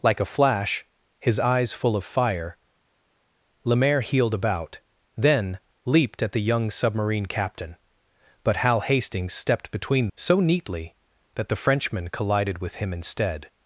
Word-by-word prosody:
Like 110 -4 +3
a - - 0
flash, 120 -8 +1 0.3
his 115 -3 +2
eyes 125 -1 +3
full 120 -3 0
of 100 - -2
fire, 90 -8 -2 1.1
Lemaire 135 +4 +3
heeled 120 -2 +1
about, 95 -6 -3 0.4
then 110 -11 +2 0.3
leaped 130 -4 +2
at 110 - -1
the 115 - -1
young 115 0 0
submarine 105 -1 0
captain. 85 -2 -5 0.7
But - - +1
Hal 120 -3 +3
Hastings 100 -9 +1
stepped - - +2
between 130 -6 0
so 175 +2 +4
neatly 160 - -1 0.4
that - - -5
the - - 0
Frenchman 135 -10 0
collided 100 -2 -1
with 90 -1 -8
him 100 -4 -5
instead. 85 -1 -1
110 Hz, 140 wpm, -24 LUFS, 95-125 Hz, 1.1 s, so